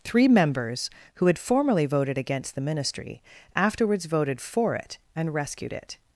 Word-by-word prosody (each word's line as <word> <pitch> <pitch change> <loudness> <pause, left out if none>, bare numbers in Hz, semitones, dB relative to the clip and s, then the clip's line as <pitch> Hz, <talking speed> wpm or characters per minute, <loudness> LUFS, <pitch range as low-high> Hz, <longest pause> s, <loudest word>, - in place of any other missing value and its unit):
Three 240 +3 +5
members, 135 - +3 0.3
who 180 - +2
had 175 -2 +5
formerly 250 - +2
voted 140 -1 0
against 135 +1 -4
the 135 - -5
ministry, 145 -2 -4 0.3
afterwards 205 -1 +2
voted 150 -5 -1
for 230 -4 -1
it - - -9 0.2
and 160 -1 -3
rescued 145 -2 -5
it. - - -11
155 Hz, 155 wpm, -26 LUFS, 140-210 Hz, 0.3 s, Three